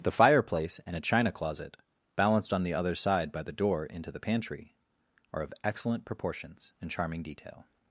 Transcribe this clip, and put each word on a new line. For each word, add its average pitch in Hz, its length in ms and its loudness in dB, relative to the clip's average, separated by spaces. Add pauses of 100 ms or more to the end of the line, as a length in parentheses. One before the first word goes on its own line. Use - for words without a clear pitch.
The 101 60 2
fireplace 110 760 4
and 87 80 -6
a 82 40 -4
china 113 320 2
closet, 78 460 -6 (380)
balanced 104 360 4
on 92 120 2
the 87 100 0
other 87 220 0
side 85 360 2
by 78 120 -6
the 73 80 -8
door 82 340 0
into - 260 -10
the - 80 -12
pantry, - 560 -4 (560)
are 78 120 -4
of 76 100 -8 (100)
excellent 107 420 -2
proportions - 760 -8
and 87 80 -8
charming 82 320 -4
detail. - 440 -12 (240)